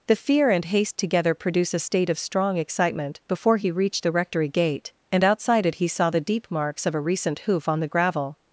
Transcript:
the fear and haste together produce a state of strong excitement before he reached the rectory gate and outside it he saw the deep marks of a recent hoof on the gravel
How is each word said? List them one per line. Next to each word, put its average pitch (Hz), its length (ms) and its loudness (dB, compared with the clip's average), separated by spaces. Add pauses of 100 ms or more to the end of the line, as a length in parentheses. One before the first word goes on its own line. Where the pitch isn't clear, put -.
the 226 80 4
fear 285 340 2
and 175 160 2
haste 202 320 0
together 170 360 0
produce 175 400 0
a 170 60 -2
state 185 300 0
of 160 100 -2
strong 190 380 -2
excitement 156 720 -4
before 220 300 2
he 196 140 -2
reached 190 320 -2
the 170 100 0
rectory 165 380 -2
gate 160 440 -2 (180)
and 185 120 4
outside 214 420 2
it 165 100 0
he 175 120 0
saw 170 220 0
the 165 120 2
deep 214 280 -4
marks 147 360 -4
of 160 100 0
a 156 40 0
recent 160 400 -2
hoof 175 300 -2
on 156 100 0
the 160 80 -2
gravel 160 520 -2 (140)